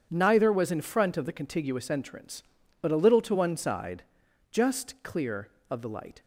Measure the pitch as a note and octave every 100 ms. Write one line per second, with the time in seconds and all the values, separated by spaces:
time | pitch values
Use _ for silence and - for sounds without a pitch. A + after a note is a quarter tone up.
0 | _ E3 F#3 A3 A3 G3 E3+ E3 - A3+
1 | F#3+ E3+ C#3 - C#3+ F3 C#3 B2+ - D3
2 | A#2+ G2+ - - _ _ _ _ D#3+ D#3
3 | G3+ A#3 A3 F#3+ F3 E3 C#3+ F#2+ - F2+
4 | _ _ _ _ _ - B3 B3+ - -
5 | - F3 B2+ G2+ G#2+ _ _ A#2+ A#2 G#2+
6 | - -